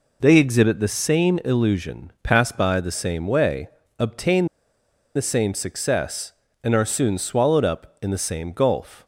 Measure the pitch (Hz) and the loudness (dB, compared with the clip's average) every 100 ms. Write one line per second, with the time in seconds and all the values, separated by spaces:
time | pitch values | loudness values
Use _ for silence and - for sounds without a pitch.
0 | _ _ 135 160 139 120 110 98 104 - | _ _ 6 6 6 4 4 2 -4 -2
1 | - 156 175 180 123 123 113 95 80 58 | 0 2 2 0 0 0 2 0 -4 -12
2 | 67 _ - 113 120 - 95 92 87 - | -16 _ 0 2 2 0 0 0 -2 -6
3 | 95 82 87 139 120 67 85 _ _ _ | -4 -4 -2 0 0 -2 -10 _ _ _
4 | 117 - 170 185 180 _ _ _ _ _ | -6 -2 0 0 0 _ _ _ _ _
5 | _ 143 - 123 104 95 95 - - 110 | _ -6 -2 0 0 -2 -8 -6 -2 -2
6 | 65 - - _ _ _ 120 113 107 - | -4 -10 -14 _ _ _ 0 0 0 0
7 | 123 92 - 123 135 156 101 80 - _ | 0 -2 -2 0 2 2 0 -4 -10 _
8 | 98 95 - 80 85 85 131 76 - - | -6 -4 -4 -6 -8 0 0 0 -6 -20